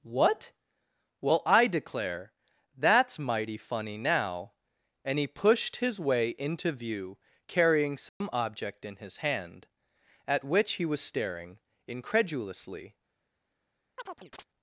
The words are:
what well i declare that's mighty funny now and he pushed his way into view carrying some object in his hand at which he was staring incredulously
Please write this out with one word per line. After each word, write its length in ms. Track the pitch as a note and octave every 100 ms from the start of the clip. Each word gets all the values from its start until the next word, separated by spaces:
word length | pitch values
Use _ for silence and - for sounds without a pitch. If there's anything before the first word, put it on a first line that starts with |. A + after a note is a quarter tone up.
what 500 | A#2 B2 E3+ A4 - _ _ _ _ _ _ _
well 220 | C#3 D#3+ D#3+
i 220 | G#3 A#3+
declare 640 | E3+ - B2+ G2 F2 G2 _ _ _ _ C3+
that's 420 | D3+ A3+ B3+ -
mighty 400 | C3+ A2+ A2 G#2+
funny 400 | - A2+ G#2+ G#2
now 560 | B2+ E3 G2+ F2 G2+ _ _ _ _ _
and 140 | C3+ C#3+
he 100 | C#3+
pushed 500 | - G3+ A3+ - -
his 220 | B3 G3
way 300 | D3 B2 A#2
into 420 | A#2 C#3+ E3 E3+
view 460 | C3+ A#2 G#2 F#2 G2+ _ _ -
carrying 500 | F3+ E3 D#3 C#3+ C#3+
some 320 | - _ G3+
object 520 | B2 A2+ G2+ G#2 -
in 120 | G#2 G2
his 220 | G2+ -
hand 500 | D3+ B2 F2 F#2 - _ _ _ _ _ -
at 180 | C#3
which 300 | C#3 F3+ G#3+
he 100 | -
was 160 | E3 D3
staring 600 | - C3+ G#2 F2 F2 G2 _ _ -
incredulously 1080 | B2 - A3 F#3 D3 G2+ F#2 - F2+ F#2+ _ _ _ _ _ _ _ _ _ _ - - E4+ E3+ - - _